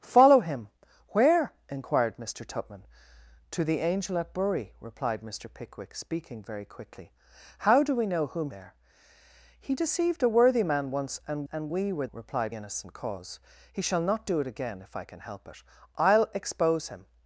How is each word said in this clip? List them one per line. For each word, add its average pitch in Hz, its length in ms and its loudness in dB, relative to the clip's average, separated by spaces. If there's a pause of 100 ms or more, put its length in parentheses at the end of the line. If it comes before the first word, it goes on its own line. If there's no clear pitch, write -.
'Follow 269 380 8
him! 143 280 -4 (420)
Where?' 285 440 4 (160)
inquired 131 480 0
Mister - 260 -10
Tupman. - 440 -10 (640)
'To 175 120 -2
the 151 180 0
Angel 185 360 -2
at 170 160 -6
Bury,' 185 480 -2
replied 113 400 -4
Mister 110 260 -12
Pickwick, - 460 -12
speaking 160 480 -8
very 104 240 -8
quickly. - 480 -16 (460)
'How 254 240 4
do 277 120 0
we 233 120 -2
know 170 180 0
whom 147 260 -6
there? 95 240 -16 (840)
He - 160 -4
deceived 339 480 0
a 240 60 4
worthy 233 340 6
man 143 280 0
once, 139 360 -4
and 147 240 -6
and 156 200 -6
we 190 200 -2
were 143 240 -4
replied 113 400 -4
innocent 104 400 -10
cause. 98 460 -8 (340)
He 202 80 -6
shall 180 200 0
not 202 260 -2
do 170 140 0
it 131 60 -2
again, 113 360 -8
if - 120 -20
I 95 100 -6
can 87 160 -16
help 101 280 -12
it; - 160 -18 (320)
I'll 208 380 4
expose 165 560 -2
him! 95 160 -14 (200)